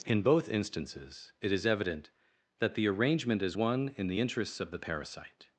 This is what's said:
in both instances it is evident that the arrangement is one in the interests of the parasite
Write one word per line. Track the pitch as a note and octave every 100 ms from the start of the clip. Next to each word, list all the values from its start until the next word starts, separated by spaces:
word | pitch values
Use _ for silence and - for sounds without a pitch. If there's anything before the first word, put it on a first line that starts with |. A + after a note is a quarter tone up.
in | - A2
both | G2+ E3 D#3+
instances | G#2+ G2+ E2+ C#2+ C#2+ C#2 - - _
it | G#2
is | F#2+
evident | A2 G#2 F2+ D#2 - _ _ _ _ _
that | A2+
the | - G#2+
arrangement | G2 B2+ D#3+ B2 G#2+
is | F#2+
one | F#2 A2+ B2+ C#3 -
in | F#2+
the | F#2
interests | A#2+ - G2+ -
of | E2+
the | E2
parasite | - D#2 C#2+ - D2+ _ -